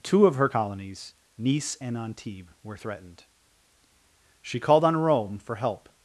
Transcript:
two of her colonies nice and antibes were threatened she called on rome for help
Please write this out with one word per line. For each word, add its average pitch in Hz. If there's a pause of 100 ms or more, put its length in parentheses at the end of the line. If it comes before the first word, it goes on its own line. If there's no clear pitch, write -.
two 202
of 165
her 135
colonies 98 (220)
nice 135
and 120
antibes 110 (100)
were 107
threatened 92 (1160)
she -
called 156
on 165
rome 127
for -
help 104 (160)